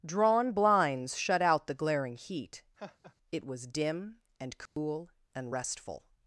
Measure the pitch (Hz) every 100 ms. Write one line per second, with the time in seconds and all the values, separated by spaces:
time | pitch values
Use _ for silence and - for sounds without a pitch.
0 | 160 185 220 226 247 202 214 202 156 131
1 | 127 - - 180 175 156 - 135 156 147
2 | 131 120 - 175 110 - _ _ 196 _
3 | 156 _ _ 160 135 127 123 151 151 165
4 | 208 226 _ _ 131 - - 151 151 151
5 | 170 _ _ 131 123 127 123 - - 71
6 | _ _